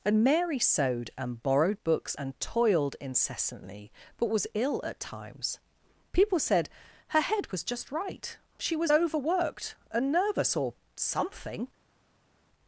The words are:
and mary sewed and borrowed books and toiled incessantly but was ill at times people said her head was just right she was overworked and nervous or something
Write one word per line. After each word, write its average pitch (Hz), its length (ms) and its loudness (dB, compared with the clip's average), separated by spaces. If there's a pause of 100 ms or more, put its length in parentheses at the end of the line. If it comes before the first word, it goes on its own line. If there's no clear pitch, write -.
and 214 200 4
mary 311 360 2
sewed 123 580 2
and 123 260 -6
borrowed 151 400 2
books - 340 0
and 135 220 -6
toiled 185 640 2
incessantly 110 880 -4 (260)
but 240 120 0
was 214 240 0
ill 240 300 -2
at - 160 -8
times - 600 -10 (540)
people 381 260 4
said 175 300 2 (400)
her 311 120 4
head 415 300 -2
was 175 120 -2
just - 280 -6
right - 460 -6 (220)
she - 160 -2
was 311 180 2
overworked 311 840 0 (160)
and 262 200 0
nervous 359 440 2
or 135 180 -2 (220)
something 165 720 -2 (1000)